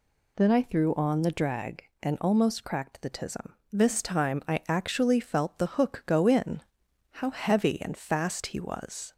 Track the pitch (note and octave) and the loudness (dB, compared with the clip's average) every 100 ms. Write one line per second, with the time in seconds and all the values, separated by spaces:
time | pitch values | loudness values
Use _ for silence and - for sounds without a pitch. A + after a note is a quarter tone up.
0 | _ _ _ - G3+ A#3 B3 E3 D#3 - | _ _ _ 2 4 4 2 2 2 2
1 | D3+ D3+ E3 D#3+ D3 A#2+ A2 B2+ _ _ | 0 2 0 0 -2 -2 -8 -12 _ _
2 | C#3 D3 F3+ A3 A3+ - - D3 C3+ - | -4 0 2 4 2 0 -6 -6 -6 -10
3 | C#3+ - - - - _ _ G3+ A#3 A3 | -10 -8 -10 -10 -12 _ _ 2 2 2
4 | - F3+ C#3+ C#3 - D#3+ - E3 - - | -2 0 0 0 -2 -4 0 -2 -2 0
5 | B3 B3 - D3+ D#3 - F3 - C4 - | 2 2 2 -2 -2 -2 -2 2 0 -2
6 | - D#3+ G3 C4 - - _ _ _ _ | 0 4 4 4 0 -8 _ _ _ _
7 | _ - C4 - - G#3+ D#3+ - - C#3+ | _ -6 -6 -4 0 2 2 -2 -8 -8
8 | - D#3 F3 - - - F3+ - - - | -4 -2 -2 -6 -8 -8 -8 -10 -10 -14
9 | - | -14